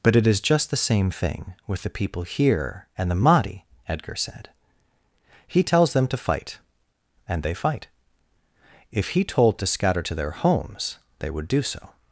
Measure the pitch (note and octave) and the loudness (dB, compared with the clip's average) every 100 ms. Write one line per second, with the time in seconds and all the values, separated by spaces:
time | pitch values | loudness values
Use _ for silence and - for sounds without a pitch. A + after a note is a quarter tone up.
0 | A#2 A#2 A2 G2+ - D#3 - C#3 - G#2+ | 6 6 4 2 2 0 0 -4 0 2
1 | F#2+ - E2 - E2+ - - F#2 - - | 0 0 -4 -4 -12 -14 -8 -6 -6 -6
2 | G2 F2+ E2+ - C#3+ F2+ C2 G2 - - | -6 -4 -8 2 2 2 -2 -10 -14 -4
3 | F2+ F2 C3 E3+ F2+ F#2 _ _ - D#2+ | -2 4 4 4 2 -10 _ _ -8 -8
4 | - - - - - _ _ _ _ _ | -6 -8 -10 -10 -20 _ _ _ _ _
5 | _ _ _ - _ F3 F3+ E3+ E3 C3+ | _ _ _ -20 _ 0 4 4 4 2
6 | C3 C3 - D2 - - _ _ _ _ | 0 -2 -2 -4 -4 -20 _ _ _ _
7 | _ _ - E2+ D#2 E2+ D#3 D3 - _ | _ _ -6 -4 -2 -2 -4 -4 -12 _
8 | _ _ _ _ _ _ _ - _ G#2+ | _ _ _ _ _ _ _ -20 _ -4
9 | - F3+ G3 - A#2 - F#2+ - F#2+ F2 | 0 0 0 4 4 4 -4 0 0 0
10 | E2 D#2+ D2+ - E3+ C3+ C2+ G2+ - - | -2 -4 -6 0 2 2 -2 -10 -12 -12
11 | _ _ D2+ D2+ D#2 C#3 C3+ - - _ | _ _ -6 -6 -2 -2 -2 -10 -16 _
12 | _ | _